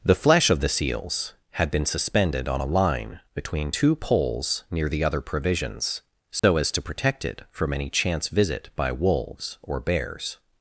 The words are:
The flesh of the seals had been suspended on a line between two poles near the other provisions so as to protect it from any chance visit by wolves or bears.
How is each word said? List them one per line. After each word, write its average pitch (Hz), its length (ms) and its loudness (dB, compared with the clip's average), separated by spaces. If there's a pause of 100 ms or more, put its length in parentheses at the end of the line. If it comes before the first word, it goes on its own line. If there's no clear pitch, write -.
The 92 120 6
flesh 160 340 4
of 73 120 4
the 71 80 0
seals - 680 -4 (160)
had 82 180 0
been 76 160 0
suspended 73 640 0
on 67 100 0
a 69 80 -2
line 95 540 0 (140)
between 76 400 -4
two 151 240 4
poles 64 760 0
near 78 200 0
the 76 120 0
other 73 200 0
provisions 73 800 -4 (280)
so 87 280 4
as 73 140 0
to - 100 -4
protect - 420 -4
it 57 160 -6 (100)
from 71 220 -2
any 69 160 -2
chance 82 400 -2
visit 82 480 0
by 65 160 0
wolves 71 720 0
or 67 180 -4
bears. - 560 -4 (240)